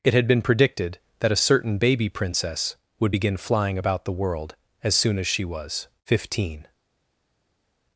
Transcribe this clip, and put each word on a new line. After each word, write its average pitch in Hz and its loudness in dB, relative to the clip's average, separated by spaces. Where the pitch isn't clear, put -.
It 131 4
had 123 4
been 123 4
predicted 110 2
that 110 2
a 104 2
certain - 2
baby 117 2
princess 87 -6
would 107 2
begin 98 0
flying 101 -2
about 92 -2
the 98 -4
world 87 -4
as 101 0
soon 107 2
as 92 -4
she - -2
was 78 -8
fifteen. 85 -2